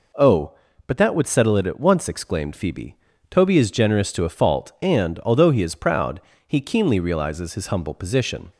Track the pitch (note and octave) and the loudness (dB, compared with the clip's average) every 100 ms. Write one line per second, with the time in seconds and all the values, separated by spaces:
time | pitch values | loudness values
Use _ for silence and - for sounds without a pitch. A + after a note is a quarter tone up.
0 | _ - C#3 F2 D2+ _ _ _ - B2 | _ 2 4 4 -2 _ _ _ -10 0
1 | A3 F#3 C3+ - A2 G#2 F2+ - D#3+ F#3+ | 0 0 0 2 2 2 0 0 2 2
2 | - E2+ - F2 D2 - F#2 - A1+ _ | 0 -10 -6 -4 -4 -6 -6 -6 -14 _
3 | _ _ _ - F#3 F3+ G#2+ - G#2+ G#2+ | _ _ _ 0 4 4 2 2 2 2
4 | G2 - E2 - G#2+ C#2 - _ F#3 C#3+ | 0 -2 -4 0 0 0 -4 _ 0 0
5 | E2+ E2 - A#2+ E3+ B2 E2 - E3+ C3 | 0 -4 0 4 4 4 -2 -4 -2 -2
6 | C2 D2+ _ _ _ D3 - A3+ G3 G2 | -4 -8 _ _ _ -4 -2 0 2 0
7 | F2 D#2+ D2+ D#2 E2+ - - G2 D#2 D2 | 0 -2 -4 -6 -8 -8 -6 -6 -6 -10
8 | F2+ B2+ - - E2+ | -4 -4 -4 -8 -12